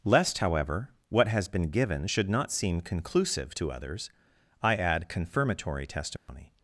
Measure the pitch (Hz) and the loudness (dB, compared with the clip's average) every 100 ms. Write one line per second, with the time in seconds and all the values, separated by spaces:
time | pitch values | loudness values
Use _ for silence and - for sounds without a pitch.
0 | 101 131 185 - 98 80 73 80 131 _ | 6 6 4 0 2 2 0 -4 -6 _
1 | _ 110 117 107 92 95 82 95 127 73 | _ 4 4 2 0 0 0 0 0 0
2 | 76 - 98 117 - - 101 85 - 87 | 0 0 2 0 0 -2 0 0 -2 -6
3 | - 180 190 - 65 - 80 64 65 92 | 0 0 2 -4 -6 -4 -4 -4 -8 -10
4 | - _ _ _ _ _ 110 110 87 82 | -10 _ _ _ _ _ 0 2 2 0
5 | 85 - 82 135 139 92 - 71 69 - | 0 -4 -2 0 0 -2 -4 -6 -6 -6
6 | 73 - - 64 65 _ | -8 -12 -14 -18 -18 _